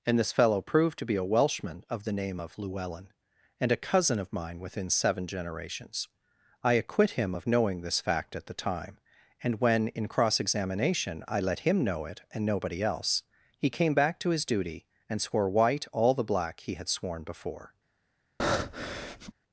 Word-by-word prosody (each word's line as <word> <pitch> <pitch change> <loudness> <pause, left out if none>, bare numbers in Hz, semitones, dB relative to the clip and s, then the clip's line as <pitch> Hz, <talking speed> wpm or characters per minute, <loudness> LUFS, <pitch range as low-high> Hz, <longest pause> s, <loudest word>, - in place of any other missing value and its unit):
And 120 0 +4
this 115 -2 +2
fellow 110 -5 +5
proved 155 - +3
to - - -5
be 115 -3 0
a 95 -2 0
Welshman 105 - +1
of 115 -4 -6
the 110 - -2
name 100 -2 -3
of 85 +2 -10
Llewellyn, 95 -2 -7 0.5
and - - +2
a - - +1
cousin 170 - +4
of 95 -2 -6
mine 85 -4 -6
within 95 0 -7
seven 90 0 +3
generations! 85 -3 -6 0.5
I 120 -1 +4
acquit 205 - +3
him 100 -7 -1
of 90 0 -7
knowing 115 -7 +2
this 85 - +1
fact - - -2
at - - -9
the - - -10
time; - - -5 0.4
and 120 -3 -1
when 115 -2 +4
in 110 -2 -4
cross 110 0 +3
examination 100 - 0
I - - -1
let - - -1
him - - +3
know - - -1
it, - - -11
and 110 - -4
nobody 95 -3 -1
else, 110 - +1 0.3
he 145 - +1
came 160 +4 +2
back 145 +3 +3
to 175 - +1
his 160 -2 +2
duty, 95 - -2 0.2
and 110 -2 -2
swore 105 -4 +1
white 115 +8 +3
all 115 +3 +5
the 130 -2 -1
black 90 -7 -2
he - - -6
had - - -5
sworn 85 -4 -2
before. - - -10
105 Hz, 185 wpm, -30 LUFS, 90-120 Hz, 0.5 s, fellow